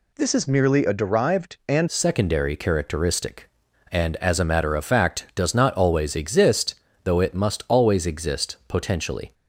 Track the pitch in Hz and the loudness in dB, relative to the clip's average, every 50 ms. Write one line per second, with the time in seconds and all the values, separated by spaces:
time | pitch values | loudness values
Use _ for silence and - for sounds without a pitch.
0 | _ _ _ - 294 254 - 247 - 139 135 139 135 135 139 143 - - 101 101 | _ _ _ -4 -2 0 0 -2 0 2 2 4 4 4 4 4 2 2 0 0
1 | 107 95 104 110 120 151 185 190 170 - - _ _ - 139 151 170 160 - - | 0 0 2 0 2 2 0 -2 -4 -8 -20 _ _ -2 0 0 0 0 -2 -2
2 | - 175 - - 104 82 80 73 71 71 73 - - 98 82 76 71 - - 76 | -2 0 0 0 0 0 0 0 0 -2 -4 -4 -2 0 0 0 -2 -4 -2 0
3 | 82 87 - - - - - - - _ _ _ _ _ _ _ _ _ - 87 | 0 0 0 -2 -6 -8 -10 -14 -20 _ _ _ _ _ _ _ _ _ -2 -2
4 | 82 82 80 - - 92 87 85 90 80 80 82 78 76 76 76 - - 127 117 | -2 -2 -4 -2 -2 -2 0 0 0 2 2 0 0 0 -2 -4 -2 0 2 2
5 | 92 85 - - - - _ - 90 85 - 117 131 135 - 92 92 87 82 80 | 2 0 -2 -6 -14 -8 _ -2 -2 0 2 2 2 2 2 2 2 2 2 0
6 | 78 76 - 82 78 - - 185 208 151 - - - - - _ _ _ _ _ | -2 -2 -4 -6 -6 0 2 4 4 4 4 2 -4 -6 -8 _ _ _ _ _
7 | _ 92 87 87 92 - - 92 101 107 - - - - 117 127 123 110 101 92 | _ 0 2 2 2 0 0 -2 -2 -2 -2 -6 -2 0 2 4 4 4 2 2
8 | 80 87 78 78 82 80 69 - - - - _ _ _ - 90 - - 98 85 | 0 -4 -6 -4 -4 -6 -4 -4 -6 -10 -10 _ _ _ -4 -4 -2 -2 -4 -4
9 | - - 67 50 - - _ _ _ | -4 -6 -8 -8 -10 -12 _ _ _